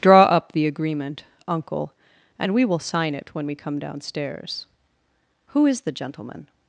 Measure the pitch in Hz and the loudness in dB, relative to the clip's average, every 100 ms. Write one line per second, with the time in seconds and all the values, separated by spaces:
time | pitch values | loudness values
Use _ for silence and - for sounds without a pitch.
0 | 185 190 196 170 - 160 151 143 156 151 | 10 8 8 4 0 -2 -2 -2 -4 -4
1 | 139 147 - _ - 165 - 147 151 _ | -8 -12 -18 _ -6 -6 -4 -8 -8 _
2 | _ _ _ - 190 214 254 170 - 170 | _ _ _ -6 -2 2 2 0 -2 -4
3 | 160 139 - 160 147 143 151 147 147 147 | -2 -6 -8 -8 -8 -6 -6 -6 -8 -10
4 | - 156 139 - - - - _ _ _ | -10 -8 -8 -8 -10 -12 -14 _ _ _
5 | _ _ _ _ _ 285 294 247 - 131 | _ _ _ _ _ 2 2 2 -4 -6
6 | 135 - 113 - 151 _ | -10 -10 -12 -14 -18 _